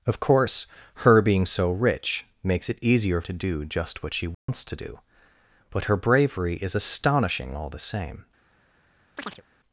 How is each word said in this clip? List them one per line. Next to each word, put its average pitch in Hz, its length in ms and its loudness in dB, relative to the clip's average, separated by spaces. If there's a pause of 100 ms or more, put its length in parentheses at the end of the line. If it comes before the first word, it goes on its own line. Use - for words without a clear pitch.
Of 113 120 -2
course, - 480 2 (280)
her 113 260 8
being 98 240 2
so 90 260 0
rich - 540 -2 (180)
makes 92 260 0
it 120 120 -6
easier 104 400 2
to 90 120 -8
do 87 300 -4
just 80 400 -6
what 73 100 -8
she - 140 -4
wants - 360 -6
to - 120 -8
do, - 240 -14 (720)
but 95 140 -2
her 104 100 4
bravery 101 600 2
is 92 200 -6
astonishing 104 800 0
all 73 140 -8
the - 100 -12
same. 92 460 -6 (1500)